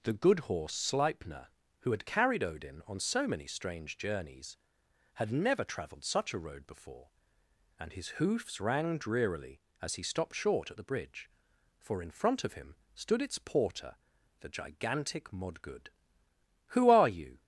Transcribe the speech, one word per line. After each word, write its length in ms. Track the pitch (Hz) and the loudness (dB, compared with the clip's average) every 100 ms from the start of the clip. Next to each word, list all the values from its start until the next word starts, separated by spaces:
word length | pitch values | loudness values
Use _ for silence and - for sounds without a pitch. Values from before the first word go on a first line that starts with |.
The 100 | - | -2
good 260 | 110 175 190 | 6 6 6
horse 320 | - 85 78 | 2 -2 -2
Sleipner, 760 | - - 135 151 - 92 73 - _ _ _ | -4 0 2 2 0 -10 -12 -14 _ _ _
who 100 | 127 | 0
had 160 | 110 - | 0 2
carried 360 | 208 254 226 | 4 4 4
Odin 380 | 92 78 - 71 - | 0 -2 -10 -12 -8
on 120 | 98 | -4
so 280 | - 247 277 | 0 0 0
many 180 | 95 | -2
strange 540 | 71 - 95 85 76 - | -4 -6 -4 -4 -8 -6
journeys, 580 | 101 104 76 65 - - _ _ _ _ _ | -2 -2 -4 -12 -16 -16 _ _ _ _ _
had 160 | - 110 | -4 0
never 320 | 131 220 262 | 2 2 2
travelled 400 | 107 - 76 71 | -2 -6 -8 -8
such 300 | - 190 214 | -2 0 0
a 60 | 98 | -6
road 260 | 78 71 | -6 -10
before, 440 | 69 71 - 62 62 _ _ _ _ _ _ _ | -14 -16 -14 -16 -18 _ _ _ _ _ _ _
and 140 | 80 | -8
his 140 | 92 - - | -8 -10 0
hoofs 420 | 170 226 - - | 0 0 -4 -4
rang 380 | 101 139 165 165 | 0 2 0 -2
drearily 640 | 110 117 110 80 65 67 _ _ | 0 2 2 0 -8 -16 _ _
as 160 | 85 | -6
he 80 | - | -4
stopped 320 | 90 - 165 | -2 -2 -2
short 360 | - 208 180 - | 0 2 2 -2
at 80 | - | -12
the 100 | 107 | -4
bridge, 420 | 131 73 - - _ _ _ _ _ | -4 -4 -14 -20 _ _ _ _ _
for 220 | - 98 | -4 -4
in 100 | 87 | -4
front 340 | - 220 254 | 0 0 2
of 80 | - | -4
him 220 | - 69 - _ | -6 -16 -20 _
stood 260 | - - 233 | -16 0 0
its 180 | 277 - | 0 -6
porter, 580 | - 151 107 - 64 - _ _ _ _ | 0 2 2 -2 -12 -16 _ _ _ _
the 80 | - | -10
gigantic 840 | - - - 113 143 143 156 - | -10 -10 -6 -2 -2 -2 -8 -10
Modgud. 560 | 92 92 80 - 60 - _ _ _ _ _ _ _ _ | -8 -8 -8 -14 -14 -18 _ _ _ _ _ _ _ _
"Who 220 | 247 247 | 6 10
are 200 | 226 143 | 10 8
you?" 280 | 87 67 64 | 2 -10 -14